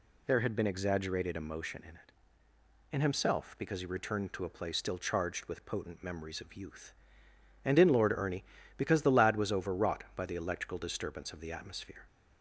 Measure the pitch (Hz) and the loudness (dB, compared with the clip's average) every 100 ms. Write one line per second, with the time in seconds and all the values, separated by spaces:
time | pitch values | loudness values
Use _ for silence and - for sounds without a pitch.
0 | _ _ - 127 117 107 107 90 101 98 | _ _ 0 2 2 2 0 2 2 2
1 | 95 92 90 82 78 80 78 80 82 80 | 0 0 0 -2 -6 -6 -6 -10 -14 -20
2 | - _ _ _ _ _ _ _ _ 143 | -20 _ _ _ _ _ _ _ _ 0
3 | 147 139 - 82 - - 101 95 90 92 | 2 2 0 0 -4 -10 -6 -6 -4 -6
4 | - 104 98 - 87 - 87 - - 90 | -2 -2 -2 -4 -8 -6 -6 -4 -4 -4
5 | - 104 87 - - 82 - 104 87 82 | 0 0 0 -4 -8 -10 -6 -6 -6 -10
6 | 92 85 78 80 87 92 92 - - - | -8 -8 -8 -12 -12 -12 -14 -14 -20 -20
7 | - - - - - - 135 143 180 123 | -20 -20 -20 -20 -20 -6 4 8 8 8
8 | 107 - 95 92 - - - - 135 160 | 4 2 -2 -4 -10 -20 -20 -6 2 4
9 | 143 127 110 107 101 101 95 92 104 - | 6 8 6 6 0 0 0 2 2 0
10 | - - 90 87 87 87 - 90 85 - | -8 -8 -6 -4 -4 -4 -4 -6 -6 -6
11 | 85 76 73 78 80 82 - - - - | -6 -8 -12 -10 -10 -10 -10 -12 -14 -18
12 | - _ _ _ | -20 _ _ _